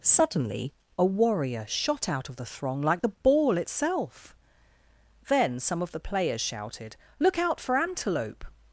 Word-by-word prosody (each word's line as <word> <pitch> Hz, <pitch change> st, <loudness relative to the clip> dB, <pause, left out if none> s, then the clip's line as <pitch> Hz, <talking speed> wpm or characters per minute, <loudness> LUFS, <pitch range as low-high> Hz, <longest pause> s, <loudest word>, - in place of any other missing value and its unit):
Suddenly 140 Hz, -, +4 dB, 0.2 s
a 180 Hz, -, +5 dB
warrior 185 Hz, -, +1 dB
shot 295 Hz, -, -1 dB
out 135 Hz, -6 st, -4 dB
of 130 Hz, -, -11 dB
the 125 Hz, -, -9 dB
throng 135 Hz, +3 st, -5 dB
like 160 Hz, +4 st, +1 dB
the 235 Hz, -, +1 dB
ball 265 Hz, -, +4 dB
itself! 300 Hz, -, -3 dB, 0.9 s
Then 250 Hz, -, +3 dB
some 175 Hz, +6 st, -2 dB
of 175 Hz, -, -6 dB
the 160 Hz, -, -6 dB
players 180 Hz, -, -2 dB
shouted: 110 Hz, 0 st, -6 dB, 0.2 s
"Look 355 Hz, +2 st, +3 dB
out 345 Hz, -2 st, 0 dB
for 255 Hz, 0 st, 0 dB
Antelope! 345 Hz, +6 st, -2 dB
180 Hz, 150 wpm, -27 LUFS, -, 0.9 s, a